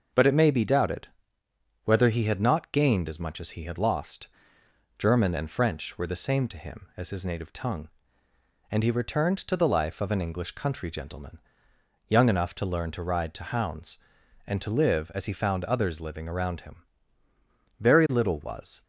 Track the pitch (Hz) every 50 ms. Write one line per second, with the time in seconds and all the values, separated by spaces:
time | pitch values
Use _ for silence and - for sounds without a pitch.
0 | _ _ _ 127 127 139 135 151 160 151 139 123 107 107 135 139 117 85 82 -
1 | - - _ _ _ _ _ _ _ _ _ _ _ _ _ _ _ - 110 110
2 | 123 120 110 120 110 107 107 95 104 117 143 175 - _ - 143 147 139 113 92
3 | 82 80 76 78 85 80 78 - 87 - - - 80 85 82 85 101 113 95 78
4 | - - - - - - _ _ _ _ _ _ _ _ _ _ _ _ _ -
5 | - 104 120 123 107 92 87 76 80 80 - - 123 110 85 78 - - - -
6 | 87 80 85 - - - 135 135 131 110 - 85 - 78 - - - _ _ -
7 | 87 - 101 92 87 90 85 82 80 - _ - - 127 104 78 78 - _ _
8 | _ _ _ _ _ _ _ _ _ _ _ _ _ _ - 107 110 117 113 120
9 | 117 - - 151 156 175 196 - - - 185 170 175 143 98 80 76 80 - -
10 | 104 92 107 98 85 82 82 87 85 - - - - 143 131 - - 82 - 78
11 | 67 69 73 71 71 65 - - _ _ _ _ _ _ _ _ _ _ _ _
12 | _ _ 104 113 127 120 98 90 87 - - - 101 95 87 85 85 85 - -
13 | 85 87 90 87 85 82 - - 87 - - 120 110 87 80 80 - - - _
14 | _ _ _ _ _ _ _ - - - 101 98 - 104 107 131 160 123 87 78
15 | 78 - - 98 - - 98 - 113 101 95 92 87 - 123 120 107 90 80 80
16 | 82 78 76 90 80 82 85 90 90 90 87 - - - - - _ _ _ _
17 | _ _ _ _ _ _ _ _ _ _ _ _ _ _ _ _ 104 117 139 165
18 | 160 151 - 120 113 101 82 73 - 60 53 - - - - - _